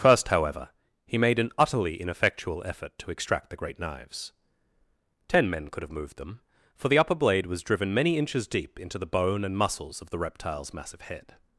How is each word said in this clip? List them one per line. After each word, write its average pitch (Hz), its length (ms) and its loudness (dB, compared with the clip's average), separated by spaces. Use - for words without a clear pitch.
First, 127 280 8
however, 73 400 0
he - 140 -2
made 117 180 4
an 117 220 0
utterly 98 420 2
ineffectual 90 640 -2
effort 82 320 -10
to - 140 -10
extract - 400 -4
the - 40 -10
great - 220 -8
knives. 76 560 -10
Ten 160 200 4
men 80 200 -4
could - 160 -10
have 73 80 -12
moved 76 260 -8
them, 80 240 -12
for - 140 -4
the 143 80 6
upper 160 160 4
blade 101 340 2
was 87 160 -4
driven 98 320 0
many 156 240 2
inches 135 300 -2
deep - 320 -6
into 90 180 -10
the - 80 -6
bone 92 380 0
and 95 140 -4
muscles - 420 -2
of 92 100 -16
the 87 80 -6
reptile's 78 540 -6
massive - 300 -14
head. - 320 -14